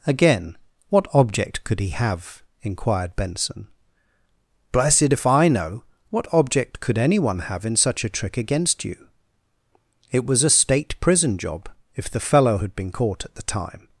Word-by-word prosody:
"Again, 130 Hz, -, +2 dB, 0.3 s
what 200 Hz, -1 st, +3 dB
object 130 Hz, -8 st, +1 dB
could -, -, -4 dB
he 100 Hz, -1 st, -4 dB
have?" 95 Hz, -4 st, -5 dB, 0.2 s
inquired 95 Hz, -2 st, -4 dB
Benson. 100 Hz, +3 st, -5 dB, 1.0 s
"Blessed 145 Hz, +3 st, +5 dB
if 140 Hz, -, -2 dB
I 140 Hz, +6 st, +5 dB
know. 110 Hz, -, -2 dB, 0.3 s
What 225 Hz, -5 st, -5 dB
object 140 Hz, -5 st, +1 dB
could 120 Hz, -, -3 dB
anyone 125 Hz, -, +1 dB
have 90 Hz, +3 st, -8 dB
in 115 Hz, 0 st, -3 dB
such 120 Hz, +3 st, +3 dB
a 115 Hz, -, -4 dB
trick 100 Hz, -1 st, -6 dB
against 145 Hz, +8 st, 0 dB
you? -, -, -11 dB, 1.0 s
It 125 Hz, 0 st, 0 dB
was 130 Hz, +2 st, +3 dB
a 155 Hz, -, +3 dB
state 135 Hz, +1 st, +4 dB
prison 170 Hz, -, +3 dB
job, -, -, -9 dB, 0.3 s
if -, -, -8 dB
the -, -, -5 dB
fellow 130 Hz, -7 st, +3 dB
had 100 Hz, -1 st, -7 dB
been 95 Hz, -2 st, -8 dB
caught 110 Hz, -3 st, -4 dB
at -, -, -20 dB
the -, -, -14 dB
time." -, -, -7 dB
120 Hz, 165 wpm, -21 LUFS, 100-145 Hz, 1.0 s, Blessed